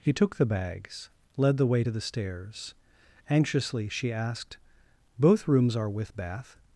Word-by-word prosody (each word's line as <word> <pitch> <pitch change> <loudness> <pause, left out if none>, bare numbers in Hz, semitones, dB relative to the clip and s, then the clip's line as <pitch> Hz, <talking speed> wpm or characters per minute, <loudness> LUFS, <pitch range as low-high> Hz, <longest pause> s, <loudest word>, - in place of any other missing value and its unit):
He 145 - +2
took 205 +3 +1
the - - +4
bags, 95 -6 -6 0.3
led 135 0 +4
the 140 -2 +4
way 120 -1 +3
to 120 0 -1
the 110 -1 -5
stairs. 100 -1 -8 0.5
Anxiously 140 -7 +1
she 120 +3 -3
asked, 115 +1 -6 0.6
"Both 185 - +5
rooms 125 -4 +4
are 110 -2 -2
with 105 0 -7
bath?" 100 +9 -10
120 Hz, 160 wpm, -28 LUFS, 110-140 Hz, 0.6 s, Both